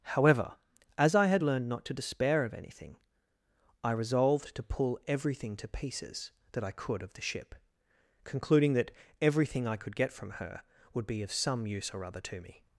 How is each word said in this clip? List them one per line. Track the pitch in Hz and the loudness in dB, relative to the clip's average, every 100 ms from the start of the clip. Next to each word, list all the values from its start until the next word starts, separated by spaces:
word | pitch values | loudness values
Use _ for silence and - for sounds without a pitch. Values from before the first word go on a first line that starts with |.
However, | - - 147 131 - - _ _ _ - | 0 6 8 6 2 -8 _ _ _ 2
as | 151 | 4
I | 202 196 | 6 4
had | 190 | 4
learned | 147 131 120 | 2 0 -2
not | 120 | -4
to | - | -4
despair | 139 - - 131 156 | -8 -8 -2 2 2
of | 117 | 0
anything, | 87 87 - 76 - _ _ _ _ _ _ _ _ | -6 -14 -16 -18 -18 _ _ _ _ _ _ _ _
I | 117 | -4
resolved | 113 113 127 131 143 - | -2 0 4 4 4 -2
to | - | -10
pull | - - 131 120 - | -6 -2 0 -2 -2
everything | 139 147 135 113 104 | -2 -2 -2 -6 -8
to | - | -8
pieces | - 139 - - - - _ _ | -8 -8 -8 -10 -12 -14 _ _
that | 123 | -6
I | 98 | -6
could | - - 101 | -6 -4 -4
of | 95 | -6
the | - | -8
ship, | - - - - _ _ _ _ _ _ | -6 -6 -10 -20 _ _ _ _ _ _
concluding | - 135 - 151 147 | -8 -6 6 6 8
that | 127 - - - _ | 4 0 -8 -20 _
everything | 156 151 151 131 120 | 2 4 2 0 -2
I | |
could | 110 - | -4 -6
get | 101 131 | -2 -4
from | - 98 | -4 -14
her | - 87 92 _ _ - | -10 -10 -12 _ _ -8
would | 123 107 | -6 -4
be | 110 | -6
of | 101 | -4
some | - 147 123 110 | -2 -2 -2 -2
use | 101 - | -4 -6
or | 98 | -8
other | 90 95 | -10 -10
to | - 95 | -10 -12
me. | 90 - _ | -14 -20 _